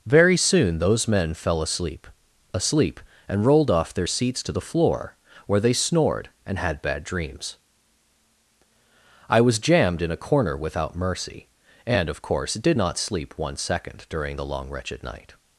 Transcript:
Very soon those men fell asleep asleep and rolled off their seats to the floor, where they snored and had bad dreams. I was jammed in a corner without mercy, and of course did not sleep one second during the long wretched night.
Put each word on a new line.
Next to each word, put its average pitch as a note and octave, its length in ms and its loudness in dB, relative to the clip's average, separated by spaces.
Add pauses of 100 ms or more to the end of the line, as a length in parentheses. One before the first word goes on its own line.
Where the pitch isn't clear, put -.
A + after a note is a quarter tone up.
Very E3+ 320 6
soon G#2 420 2
those G2+ 280 2
men F2+ 260 2
fell E2 280 -2
asleep D#2+ 460 -6 (460)
asleep A2+ 460 0 (300)
and G2+ 160 2
rolled C#3+ 260 4
off E2 220 2
their F2+ 160 -2
seats - 340 -4
to - 100 -6
the E2 160 -4
floor, C3 500 0 (280)
where G2+ 140 2
they A#2 140 4
snored A#2+ 580 0 (160)
and G2 100 -4
had E2 240 -4
bad D2 220 -4
dreams. - 540 -8 (1700)
I A2+ 100 6
was A#2+ 200 4
jammed G#2+ 420 2
in E2 100 -2
a E2 60 -2
corner G2+ 400 0
without D#2 380 -4
mercy, - 540 -6 (360)
and F#2+ 240 0
of D2+ 140 -8
course C#2+ 320 -2
did C#3+ 240 2
not F2+ 220 0
sleep D#2+ 380 -6
one D2 200 -6
second - 520 -6
during C#2+ 280 -6
the C#2+ 100 -6
long C#2 240 -8
wretched - 340 -12
night. - 300 -14 (260)